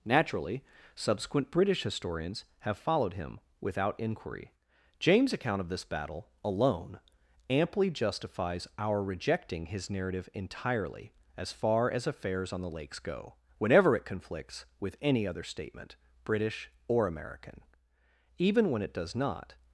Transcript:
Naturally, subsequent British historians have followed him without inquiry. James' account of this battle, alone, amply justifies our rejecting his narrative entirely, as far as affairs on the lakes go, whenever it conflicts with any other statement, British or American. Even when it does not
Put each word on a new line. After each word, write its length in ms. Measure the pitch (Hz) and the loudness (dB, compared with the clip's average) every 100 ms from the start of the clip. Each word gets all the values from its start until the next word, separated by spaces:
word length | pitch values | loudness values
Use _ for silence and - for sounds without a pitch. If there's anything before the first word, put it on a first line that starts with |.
Naturally, 600 | 107 139 160 92 76 123 _ - - | 4 2 4 -2 -4 -6 _ -20 -20
subsequent 560 | - - 101 - 143 135 | -4 0 0 0 -2 2
British 320 | - 196 180 | 2 4 2
historians 640 | 107 - 92 82 82 104 - _ | -2 -4 -4 -4 -6 -8 -12 _
have 180 | - 104 | -4 -2
followed 360 | - 160 110 | 0 2 0
him 260 | 92 69 57 _ _ | -4 -8 -10 _ _
without 400 | - 95 101 - | -4 0 -2 0
inquiry. 540 | 110 110 - 50 - _ _ _ _ _ | -4 -4 -8 -10 -12 _ _ _ _ _
James' 340 | - 208 269 | 4 6 4
account 280 | 220 123 98 | 0 0 0
of 80 | 87 | 0
this 140 | 90 | -4
battle, 460 | - 78 73 78 - _ | -4 -6 -4 -8 -12 _
alone, 560 | 107 95 131 90 - - _ _ _ _ - | -4 2 2 2 -6 -14 _ _ _ _ 0
amply 420 | 135 170 214 196 | 2 2 2 0
justifies 760 | 147 107 - 101 - 87 87 - - | 2 -2 -2 -8 -4 -2 -4 -8 -4
our 240 | 107 104 | 0 0
rejecting 640 | 98 90 - 170 - 85 82 | 0 -2 0 0 0 -8 -6
his 240 | 98 - | -8 -4
narrative 400 | 98 92 92 90 | -4 -2 -4 -6
entirely, 800 | 110 92 - 123 120 82 - - _ _ - | -10 -8 -4 -2 0 -2 -8 -16 _ _ -10
as 160 | 92 | -10
far 380 | - 110 110 123 | 0 2 4 2
as 160 | 123 151 | 0 -4
affairs 460 | 139 98 92 92 | -4 -4 -2 -4
on 100 | 92 | -4
the 80 | 90 | -6
lakes 300 | 80 73 - | -8 -10 -10
go, 360 | - 64 50 _ _ _ | -8 -10 -12 _ _ _
whenever 380 | 107 165 185 113 | 8 8 8 2
it 100 | - | 0
conflicts 600 | 92 - 82 - - - _ | -10 -8 -10 -10 -16 -18 _
with 180 | 98 - | -8 -2
any 240 | 143 127 101 | 2 2 0
other 180 | 85 | -4
statement, 520 | - - 76 - - - _ _ | -8 -10 -10 -12 -16 -18 _ _
British 460 | - 107 107 - - _ - | -2 0 0 -4 -14 _ 0
or 180 | 120 98 | 2 2
American. 560 | 78 - - - - - _ _ _ _ _ _ _ | -2 -10 -14 -16 -20 -20 _ _ _ _ _ _ _
Even 320 | 185 214 202 | 4 6 4
when 120 | 113 | 2
it 120 | 92 | 0
does 200 | - 87 | -4 -4
not 420 | 117 135 - - - _ | -2 -2 -2 -10 -20 _